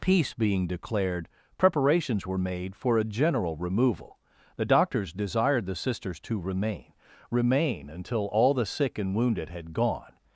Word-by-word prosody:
Peace 185 -6 +3
being 100 -5 +1
declared, 90 -1 -3 0.3
preparations 150 - +3
were 95 0 -2
made 95 +1 -4
for 120 0 +1
a 110 - +3
general 110 - 0
removal. 95 +5 0 0.4
The - - -2
doctors 95 -5 +3
desired 115 +3 +1
the 95 - -3
Sisters 95 -4 -4
to 110 0 -4
remain 95 +4 -4 0.4
remain 120 - +1
until 90 +8 -4
all 115 +7 +4
the 120 -3 +1
sick 135 +5 -2
and 95 -2 -2
wounded 115 -3 0
had 85 -2 -10
gone. - - -1
105 Hz, 150 wpm, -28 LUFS, 95-125 Hz, 0.4 s, all